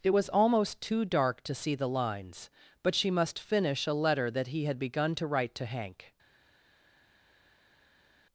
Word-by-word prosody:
It 190 - +4
was 200 0 +4
almost 215 +1 +4
too 225 +1 0
dark 130 - +1
to 145 - -5
see 145 +3 -2
the 135 -2 -2
lines, 110 -8 -4 0.3
but 185 - +2
she 195 - +3
must 170 -3 0
finish 180 -12 0
a 150 - +1
letter 150 -5 +2
that 130 0 -3
he 155 +2 -3
had 140 -4 -2
begun 150 +5 -1
to 165 - -2
write 130 -5 -1
to 130 - -5
Hank. 110 -6 -9
145 Hz, 165 wpm, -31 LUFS, 125-180 Hz, 0.3 s, It